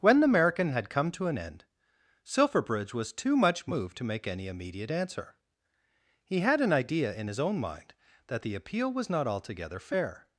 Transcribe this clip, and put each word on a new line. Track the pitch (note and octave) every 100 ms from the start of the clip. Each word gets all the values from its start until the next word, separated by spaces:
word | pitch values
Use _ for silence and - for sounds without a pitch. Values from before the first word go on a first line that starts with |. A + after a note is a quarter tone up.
When | F#3+ C#4
the |
American | D4+ G3+ E3+ E3+ F3
had | B2 G#2
come | C#3 D#3+
to | - F3+
an | C3
end, | E2 D#2+ _ _ _ _ _ _
Silverbridge | - - C#4 E3+ A#2+ G#2+ G2+
was | A#2+ A2
too | - C4 C#4+
much | F3 F3 -
moved | D3+ F#2 -
to |
make | A#2 A2
any | - F#2 F#2+
immediate | F2+ F2+ F#2 G#2+
answer. | D#3+ F#3 - - _ _ _ _ _ _ _ _ _
He | _ F#3+
had | G3+ D4
an | B3
idea | D3 B2 D#3+ A#2+
in | G#2 G#2+
his | G#2
own | E3 G#3
mind | F#2+ D2+ - _ _ _ -
that | A#2
the | A2
appeal | G2 - G#3+ C4
was | B3+ A3+
not | E3+
altogether | B2+ G2+ - F#2+ D#2+ F2+
fair. | - F#3+ C3 - _